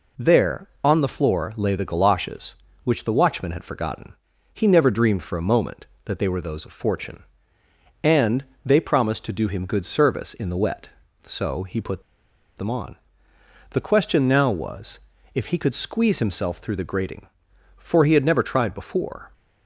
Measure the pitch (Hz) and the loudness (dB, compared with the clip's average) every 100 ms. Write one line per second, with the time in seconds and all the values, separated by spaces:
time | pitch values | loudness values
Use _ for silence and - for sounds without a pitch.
0 | _ - 127 165 90 65 - _ 143 160 | _ -2 4 4 4 -4 -12 _ 2 2
1 | 135 - 139 92 78 113 101 95 95 85 | 0 0 2 2 -2 -2 -2 0 -2 2
2 | 98 101 - - - - _ _ - 117 | 4 2 -2 -12 -16 -20 _ _ -4 -2
3 | - 110 175 - 87 85 - - 82 - | -2 2 0 0 -8 -8 -10 -6 -6 -6
4 | - - _ _ _ - 214 175 135 104 | -14 -20 _ _ _ 0 4 6 6 4
5 | 117 95 - 87 90 117 80 - - _ | 2 2 -2 -4 0 0 0 -10 -20 _
6 | - 98 98 90 80 78 - - 113 92 | -10 -4 -2 -2 -6 -10 -12 -4 -4 -4
7 | - - - _ _ _ _ _ _ _ | -8 -16 -20 _ _ _ _ _ _ _
8 | 151 160 113 123 - _ - 147 - 139 | 2 4 4 0 -4 _ 2 2 4 0
9 | 107 110 - 101 107 95 92 104 87 - | 0 -2 -6 -2 -2 -2 -2 -4 -2 2
10 | 147 - - - 92 87 101 - - _ | 2 2 -10 -8 -6 -2 -2 -4 -12 _
11 | _ _ - - 92 69 95 117 104 95 | _ _ -16 -6 -4 -4 -6 -6 -6 -8
12 | _ _ _ _ _ - 101 123 78 - | _ _ _ _ _ -8 -6 -6 -8 -16
13 | _ _ _ _ _ _ - 131 - 208 | _ _ _ _ _ _ -8 -8 2 0
14 | - - 131 139 139 90 52 95 - - | 2 2 4 4 2 -2 -6 -10 -16 -18
15 | _ _ _ 131 - 180 143 - - - | _ _ _ -8 -4 -2 -2 -4 -6 0
16 | 226 190 107 - 92 85 - 95 87 98 | 0 0 -2 -2 -6 -6 -6 -6 -4 -4
17 | 95 - - _ _ _ _ _ - 170 | -4 -10 -18 _ _ _ _ _ 0 4
18 | 147 151 135 147 - 131 113 - - 185 | 6 4 4 0 2 0 -2 -6 -6 -6
19 | - - - _ _ _ | -6 -12 -18 _ _ _